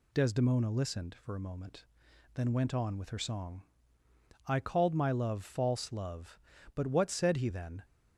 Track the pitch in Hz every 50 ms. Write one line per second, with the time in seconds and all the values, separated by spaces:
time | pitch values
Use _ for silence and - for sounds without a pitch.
0 | _ _ _ 143 139 123 107 131 123 127 127 123 117 110 110 123 135 - - 104
1 | 87 87 - - _ - 101 95 95 92 92 90 92 98 - - - _ _ _
2 | _ - - - _ _ _ 127 123 120 117 127 131 127 131 127 117 107 101 98
3 | 92 - 113 104 - - 113 101 92 87 87 95 - _ _ _ _ _ _ _
4 | _ _ _ _ _ _ - _ _ - 135 135 - - - 175 175 180 160 160
5 | 143 135 131 120 120 113 110 101 101 - - - 127 123 123 - - - 117 107
6 | 98 90 85 85 85 - - - _ - - - - - _ - 135 135 127 165
7 | 196 185 - - 180 175 175 131 127 117 90 92 85 85 85 95 - _ _ _
8 | _ _ _